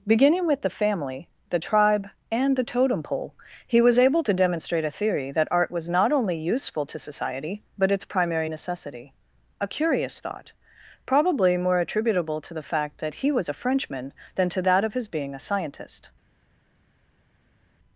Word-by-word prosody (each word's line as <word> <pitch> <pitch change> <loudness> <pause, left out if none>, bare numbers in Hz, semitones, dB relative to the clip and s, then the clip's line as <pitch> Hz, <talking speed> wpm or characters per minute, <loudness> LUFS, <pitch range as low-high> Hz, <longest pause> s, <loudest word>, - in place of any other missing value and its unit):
Beginning 285 - +5
with 290 -3 +1
the - - 0
family, 165 -9 -3 0.2
the 175 - +1
tribe, 210 +3 +3 0.2
and 265 +4 +2
the 255 - +1
totem 250 +1 +1
pole, - - -5 0.3
he 235 -1 +5
was 240 0 +6
able 270 +6 +5
to 205 - +2
demonstrate 175 -3 +1
a 155 - -2
theory 145 -8 -2
that 155 +1 +1
art 175 0 +2
was 170 -1 -4
not 180 +10 +3
only 215 - +1
useful 160 - -1
to 155 - -8
society 150 +7 -3 0.2
but 190 0 +2
its 200 0 +1
primary 170 -4 0
necessity; 155 -5 -4 0.4
a 200 - -2
curious 315 +10 +1
thought, - - -10 0.5
probably 270 - +3
more 180 0 +1
attributable 175 -5 0
to 170 - -12
the 155 -4 -8
fact 150 -2 -2
that 155 -1 -5
he 280 - 0
was 245 - 0
a 145 - -4
Frenchman 140 - -2 0.2
than 185 -1 +1
to 185 +1 -2
that 185 +1 +4
of 220 +1 -2
his 250 -3 -2
being 145 -7 -5
a 135 - -10
scientist. 185 -5 -4
185 Hz, 170 wpm, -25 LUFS, 155-235 Hz, 0.5 s, was